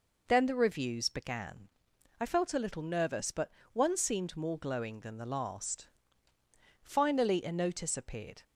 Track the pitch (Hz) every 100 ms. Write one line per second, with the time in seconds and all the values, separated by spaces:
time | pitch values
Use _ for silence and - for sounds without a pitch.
0 | _ _ _ 247 254 254 226 156 127 117
1 | - 143 - 120 98 - 98 _ _ _
2 | _ _ 233 349 359 285 220 165 160 175
3 | 165 117 - - 147 - - 220 302 370
4 | - 208 180 156 160 165 143 127 113 110
5 | 107 110 117 135 113 98 - - - _
6 | _ _ _ _ _ _ _ _ - -
7 | 294 277 226 180 165 170 175 - 165 -
8 | - 117 104 - _